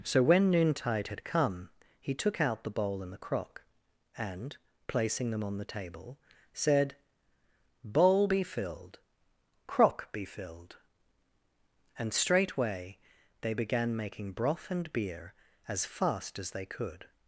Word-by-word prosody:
So 130 Hz, -, +5 dB
when 185 Hz, +8 st, +7 dB
noontide 150 Hz, -, +2 dB
had -, -, -9 dB
come 90 Hz, -1 st, 0 dB, 0.3 s
he 135 Hz, -, -4 dB
took 210 Hz, +3 st, 0 dB
out 115 Hz, -7 st, +1 dB
the 110 Hz, -, -5 dB
bowl 100 Hz, -2 st, -2 dB
and 90 Hz, 0 st, -10 dB
the -, -, -12 dB
crock, -, -, -5 dB, 0.5 s
and, 110 Hz, -, -7 dB, 0.3 s
placing 120 Hz, 0 st, 0 dB
them 110 Hz, -1 st, -2 dB
on 100 Hz, -1 st, -4 dB
the 100 Hz, -, -6 dB
table, 105 Hz, +6 st, -10 dB, 0.4 s
said," 140 Hz, -2 st, +3 dB, 0.9 s
Bowl 185 Hz, -, +6 dB
be 195 Hz, -1 st, +2 dB
filled! 90 Hz, -, -7 dB, 0.7 s
crock -, -, +4 dB
be 105 Hz, -2 st, -5 dB
filled!" 85 Hz, -3 st, -13 dB, 1.2 s
and 110 Hz, -2 st, -4 dB
straightway 115 Hz, -, +2 dB, 0.4 s
they 110 Hz, -1 st, -1 dB
began 115 Hz, +1 st, 0 dB
making 105 Hz, -2 st, -6 dB
broth 145 Hz, -, -2 dB
and 175 Hz, -3 st, -3 dB
beer 95 Hz, -8 st, -4 dB, 0.3 s
as -, -, 0 dB
fast -, -, -2 dB
as -, -, -5 dB
they 95 Hz, -, -7 dB
could. -, -, -8 dB
115 Hz, 135 wpm, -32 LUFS, 100-150 Hz, 1.2 s, when